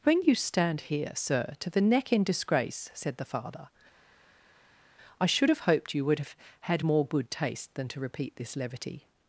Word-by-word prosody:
"When 320 +5 +5
you 305 -5 +7
stand 170 -8 +1
here, 150 -1 -4
sir, 125 -3 -1
to - - -5
the 195 +3 +2
neck 245 +6 +4
in 225 -4 +5
disgrace," 190 -3 0
said - - -5
the - - -8
father, - - -8 1.5
"I 185 - +3
should 275 - +5
have 315 -1 +3
hoped 160 -3 +2
you 140 -2 0
would 150 +1 +3
have 145 - -9 0.3
had 170 -2 -1
more 150 -2 +3
good 140 -6 -2
taste 145 -7 -4
than 135 -3 -5
to 135 - -9
repeat 135 +1 -6
this 120 +3 -9
levity." 125 -2 -8
155 Hz, 185 wpm, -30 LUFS, 140-195 Hz, 1.5 s, you